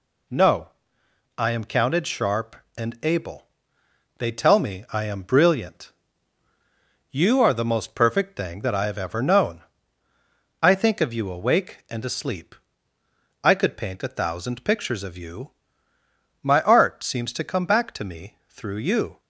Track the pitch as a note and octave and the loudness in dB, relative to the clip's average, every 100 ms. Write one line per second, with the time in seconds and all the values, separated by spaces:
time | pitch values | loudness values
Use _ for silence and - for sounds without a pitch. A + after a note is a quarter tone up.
0 | _ _ _ C3 F#3 G2 D#2+ _ _ _ | _ _ _ 2 2 2 -6 _ _ _
1 | _ _ _ - A#2 A#2 A2 B2+ B2 E3+ | _ _ _ -4 -2 -2 -2 0 2 0
2 | D3 - G#2 G#2 - - _ - A2+ A2+ | -4 -4 -2 -2 -4 -16 _ -8 -8 -4
3 | D#3 E3 G2 E2 _ _ _ _ _ _ | -2 -2 -4 -14 _ _ _ _ _ _
4 | _ _ A#2+ A#2 D#3 G#3 B2 F#2+ - G#2+ | _ _ -6 0 4 4 2 -8 -6 -6
5 | G#2+ G2+ F#2 C3 E3+ D3 F2 _ - _ | -4 -6 2 4 4 2 -6 _ -20 _
6 | _ _ _ _ _ _ _ _ _ _ | _ _ _ _ _ _ _ _ _ _
7 | _ C3+ F#3 C4 G#3+ A2+ A#2 A2+ - - | _ 0 2 4 4 2 0 -2 -4 2
8 | A#2 G3 G3 - F2+ F2+ A#2+ G2+ G#2 G2+ | 2 2 -4 -6 -8 -4 -4 -2 -2 -4
9 | F#2 A2 C#3 G3 A2+ E2+ _ _ _ _ | -6 -2 2 2 2 -6 _ _ _ _
10 | _ _ _ _ _ _ E3+ F#3+ A3 G#3+ | _ _ _ _ _ _ 2 4 2 2
11 | C3 A2+ G2 F2+ G#2+ E3 G3 - _ A2+ | -2 -2 -4 -2 2 0 0 -20 _ -8
12 | A#2+ - C#3+ F#2+ - - _ _ _ _ | -6 -6 -6 -8 -10 -20 _ _ _ _
13 | _ _ _ _ D3+ F#3+ F#3+ - G2 F#2+ | _ _ _ _ 2 4 0 -2 -8 -6
14 | B2+ - E2+ E2+ G#2+ B2 - A3 - A2 | -8 -4 -4 -4 -6 -4 -2 -2 -2 -6
15 | F#2+ F2 E2+ F2+ C#3 _ _ _ _ _ | -8 -10 -12 -12 -14 _ _ _ _ _
16 | _ _ _ _ C#3 D3 F#3+ A#3 A2 - | _ _ _ _ 2 2 6 6 6 0
17 | - B2 A#2+ - D#3 F#3 F3+ G#3+ A#3+ - | -6 -6 -6 -6 -4 -4 0 0 0 -10
18 | G2+ E2 F#2+ _ _ - G#2 G#2 C3+ A#3 | -10 -10 -14 _ _ -12 -8 -4 -2 -2
19 | G#2+ - | -4 -8